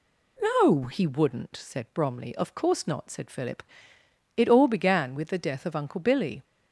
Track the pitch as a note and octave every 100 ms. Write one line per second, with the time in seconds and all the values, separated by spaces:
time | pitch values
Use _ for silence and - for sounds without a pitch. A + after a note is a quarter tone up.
0 | _ _ _ - G#4 B4+ F#4 D3 B2 -
1 | E3+ C3 D3+ B2 - - - C3+ A#2 -
2 | C#3+ B2 B2+ - - - E4+ F4+ - D3
3 | - - C3 - A#2+ - - - - _
4 | _ _ _ - A#3+ A#3+ C#4+ G#3 F#3 F#3+
5 | B2+ C3+ D#3+ F#3 E3 C3+ F3 D#3 D3 -
6 | E3+ C4+ D#3 C3 _ _ _